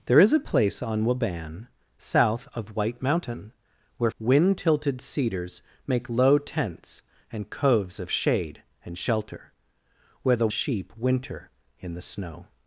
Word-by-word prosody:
There 125 +4 +8
is 210 +10 +8
a 310 - +6
place 100 - +1
on 110 -3 -1
Waban, 105 -6 -3 0.3
south 120 +4 +2
of 110 -3 -8
White 110 +4 -2
Mountain, 130 - -2 0.5
where 115 -1 +2
wind 145 - +4
tilted 145 -5 +1
cedars 95 - -2 0.2
make 125 -1 -1
low 130 +4 +5
tents 145 - -5 0.3
and 105 -2 -7
coves 110 -9 +1
of - - -7
shade - - 0 0.2
and 85 0 -9
shelter, 110 +2 -3 0.7
where 125 -2 +3
the 115 -1 +3
sheep 105 -3 -2
winter 130 +2 -2 0.3
in 90 -2 -8
the 90 - -8
snow. 85 -6 -6
120 Hz, 140 wpm, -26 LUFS, 105-130 Hz, 0.7 s, There